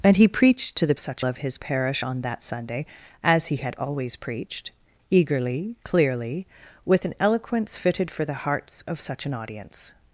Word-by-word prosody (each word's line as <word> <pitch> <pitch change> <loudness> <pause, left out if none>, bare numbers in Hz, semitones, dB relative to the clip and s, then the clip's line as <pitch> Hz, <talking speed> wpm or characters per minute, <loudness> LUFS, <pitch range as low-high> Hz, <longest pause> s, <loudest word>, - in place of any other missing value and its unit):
And 195 0 +8
he 220 +1 +10
preached 255 +5 +4
to 165 - +5
the 145 - +3
such 135 -2 +2
of 125 0 -2
his 135 -3 +1
parish 130 0 -1
on 130 -1 -4
that 120 -2 -6
Sunday, 120 +5 -4 0.4
as 165 0 +5
he 145 - -1
had 125 -2 -6
always 135 -4 -1
preached; - - -8 0.4
eagerly, 155 - +1
clearly, 140 0 0 0.4
with 185 0 +4
an - - -4
eloquence 225 +2 +1
fitted 180 -1 0
for 155 - -3
the 145 - -5
hearts 145 +1 -2
of 170 -3 -6
such 135 -1 +2
an 140 - -4
audience. 110 -4 -6
145 Hz, 180 wpm, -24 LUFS, 130-180 Hz, 0.4 s, he